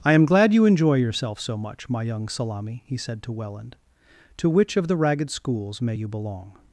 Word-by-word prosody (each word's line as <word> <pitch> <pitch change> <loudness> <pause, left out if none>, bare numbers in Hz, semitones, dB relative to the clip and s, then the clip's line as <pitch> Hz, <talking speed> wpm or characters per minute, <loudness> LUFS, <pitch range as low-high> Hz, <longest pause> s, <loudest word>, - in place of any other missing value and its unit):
"I 150 - +6
am 155 0 +8
glad 200 +6 +6
you 220 0 +6
enjoy 160 -8 +5
yourself 115 -4 -1
so 120 - -5
much, 105 +3 -10
my 120 -3 -3
young 110 -1 -5
salami," 110 +1 -7
he 130 -1 -6
said 115 -2 -8
to 120 +3 -10
Welland; 110 +2 -11 0.6
"to 170 - +1
which 205 +5 +3
of 195 -4 +1
the 185 - +1
ragged 150 -2 0
schools 105 -7 -5
may 120 -2 -2
you 110 0 -6
belong?" 100 -3 -10
120 Hz, 215 wpm, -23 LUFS, 110-155 Hz, 0.6 s, am